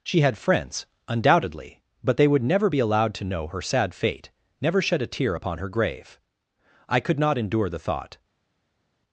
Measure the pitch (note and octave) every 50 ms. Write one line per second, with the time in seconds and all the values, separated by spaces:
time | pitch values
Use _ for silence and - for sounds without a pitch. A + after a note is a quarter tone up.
0 | _ - - E3+ C#3+ C3+ A2 - - - F3+ A2 C#2 B1+ - - - _ _ _
1 | _ - A#2 A#2 G#2+ C3+ E3 F3 - F2 - D2+ C2+ C#2+ - _ _ _ _ _
2 | - B2 B2 - D3 D3 C#3+ C#3 A#2 B2+ F3 G3+ G#3+ F#3+ D3 C#3 A#2+ G#2+ G#2+ G#2+
3 | A2+ A2 G2+ - G#2 F#2 F#2+ E2 D#2 D#2 - F#2 - - - B2+ G#2+ F#2 - -
4 | - G#2+ D2 - - - _ _ _ _ _ _ C3 D#3+ F3 G3 F3 - F3+ C#3+
5 | A#2+ - - - C#3 A2 F2 D#2+ - F#2+ E2+ D#2+ F#2 F#2+ F#2 A2+ A2 E2+ C2 C2
6 | - - - _ _ _ _ _ _ _ _ _ _ _ _ _ _ - A#2+ B2+
7 | - - D#3+ C3+ D3+ D3+ D3 B2+ A2 F#2+ A2+ A2 G#2 F2+ E2+ D#2+ - - E2 C2+
8 | C2+ - - _ _ _ _ _ _ _ _ _ _ _ _ _ _ _ _ _
9 | _ _